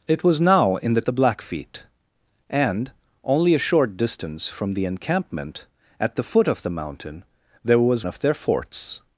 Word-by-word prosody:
It 160 0 +1
was 170 -3 +4
now 175 - +5
in 115 +3 -1
the 115 - 0
the 125 - -1
Blackfeet; 125 -3 -2 0.6
and, 135 -3 -1 0.3
only 160 +6 +3
a 150 - +2
short 130 - +2
distance 80 -8 -3
from 100 -2 -5
the 95 -1 -2
encampment, 90 - -5 0.3
at - - -2
the - - -2
foot 225 0 +3
of - - -1
the - - -3
mountain, 75 0 -9 0.4
there 120 +1 +5
was 120 -4 +2
of 90 - -7
their - - +2
forts. - - -1
120 Hz, 170 wpm, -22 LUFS, 90-150 Hz, 0.6 s, now